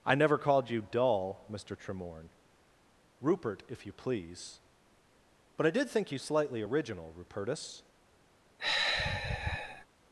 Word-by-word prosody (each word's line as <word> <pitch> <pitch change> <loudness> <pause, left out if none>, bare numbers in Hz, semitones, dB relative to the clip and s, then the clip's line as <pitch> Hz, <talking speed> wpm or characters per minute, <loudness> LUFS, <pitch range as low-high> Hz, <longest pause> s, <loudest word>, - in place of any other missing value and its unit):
"I 130 - +6
never 150 +1 +6
called 135 -5 +4
you 115 -1 -1
dull, 100 -4 +1
Mister 105 -1 -9
Tremorne" 85 -5 -11 0.9
"Rupert, - - 0
if - - -12
you 100 - -12
please."" 90 -7 -6 1.0
but 155 - +4
I - - +5
did 260 +8 +1
think 215 -8 0
you 135 - -2
slightly 145 -4 0
original, 100 - -3
Rupertus. 90 +1 -7
115 Hz, 115 wpm, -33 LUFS, 95-145 Hz, 1.0 s, I